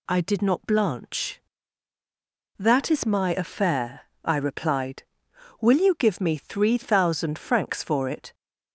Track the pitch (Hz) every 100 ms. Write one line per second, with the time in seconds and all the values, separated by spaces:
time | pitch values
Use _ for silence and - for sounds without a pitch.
0 | - 180 170 202 196 185 - 214 196 123
1 | - - - - _ _ _ _ _ _
2 | _ _ _ _ _ - 202 254 - 311
3 | 233 202 185 - 175 - 190 139 120 139
4 | _ _ - 151 139 - 165 135 131 135
5 | _ _ _ _ - - 220 285 381 339
6 | 226 - 180 156 _ 202 208 240 - 202
7 | 175 160 156 151 - 233 - - - 147
8 | 131 - - _ _ _ _